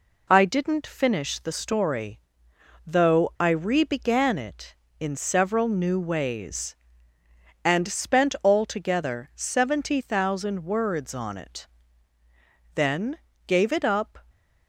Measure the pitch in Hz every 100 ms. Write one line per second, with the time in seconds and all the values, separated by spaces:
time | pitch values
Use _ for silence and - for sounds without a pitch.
0 | _ _ _ 190 190 269 285 311 - -
1 | 262 185 139 - - - - 220 180 123
2 | 107 107 _ _ _ _ _ - - 175
3 | 170 160 170 - 175 165 185 277 311 269
4 | - 240 269 180 107 - - _ _ _
5 | 151 139 - 180 190 226 233 196 175 185
6 | 170 160 135 113 90 - - - _ _
7 | _ _ _ _ _ _ 170 175 180 -
8 | - 254 277 - 202 208 220 208 180 180
9 | 143 120 - - - 254 254 294 - 285
10 | - 202 190 196 202 196 165 220 220 165
11 | 131 131 110 98 - - - _ _ _
12 | _ _ _ _ _ _ _ - 143 147
13 | 226 311 _ _ - 180 214 320 262 202
14 | 220 - _ _ _ _